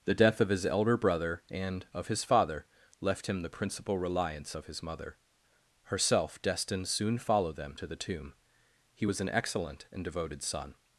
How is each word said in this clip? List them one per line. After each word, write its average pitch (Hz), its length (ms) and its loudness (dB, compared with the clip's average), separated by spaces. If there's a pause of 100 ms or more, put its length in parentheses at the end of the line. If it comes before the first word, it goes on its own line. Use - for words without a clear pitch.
The 95 100 2
death 110 260 8
of 101 80 4
his 92 160 2
elder 104 320 4
brother 85 540 0
and 92 420 -4
of 87 140 -6
his 107 160 -2
father 85 420 4 (360)
left 95 260 -2
him 95 140 -2
the 85 80 -6
principal - 500 -4
reliance 87 560 -2
of 78 120 -8
his 78 160 -10
mother, 80 360 -8 (680)
herself - 580 0
destined 92 460 -2
soon 110 300 0
follow 101 340 2
them 73 240 -10
to 87 120 -8
the 82 80 -8
tomb: - 380 -8 (600)
he - 120 -2
was 101 180 0
an 98 80 -2
excellent 85 640 -2
and 90 120 -6
devoted 78 400 -6
son. 71 320 -6 (240)